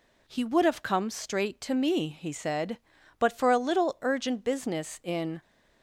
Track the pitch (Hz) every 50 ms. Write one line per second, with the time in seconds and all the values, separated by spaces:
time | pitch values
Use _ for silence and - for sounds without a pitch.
0 | _ _ _ _ _ _ - 254 247 226 254 339 349 330 269 - - - 196 185
1 | 202 220 - - - - 208 190 196 214 - _ - - 269 254 262 302 370 339
2 | 156 156 151 - - 160 147 - - 160 151 147 160 185 226 - _ _ _ _
3 | - - _ _ 233 233 226 - 262 247 247 247 247 277 339 370 349 320 - _
4 | - 254 269 269 - 262 254 208 - 240 269 269 - 233 175 156 156 - - -
5 | - 175 175 170 165 160 160 165 _ _ _ _ _ _ _ _